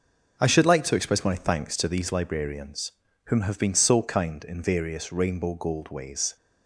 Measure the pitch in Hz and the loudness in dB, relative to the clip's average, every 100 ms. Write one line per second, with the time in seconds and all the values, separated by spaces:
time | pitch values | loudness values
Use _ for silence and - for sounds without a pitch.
0 | _ _ _ _ 123 - 151 170 - 98 | _ _ _ _ 4 6 6 4 4 0
1 | - 101 98 87 - 82 - - 82 90 | 0 0 0 0 0 0 -2 -4 -2 -2
2 | 87 90 85 80 73 71 71 73 - _ | -2 -2 -2 -4 -4 -6 -10 -10 -12 _
3 | _ _ - 120 98 101 104 92 - 120 | _ _ -2 0 0 0 0 2 4 4
4 | - 101 82 76 - 85 85 87 82 80 | 2 0 -2 -6 -10 -4 0 0 -2 -6
5 | - 87 92 92 87 85 85 80 76 73 | -6 -2 -2 0 -4 -4 -4 -6 -8 -12
6 | 67 71 - - _ _ | -10 -6 -6 -6 _ _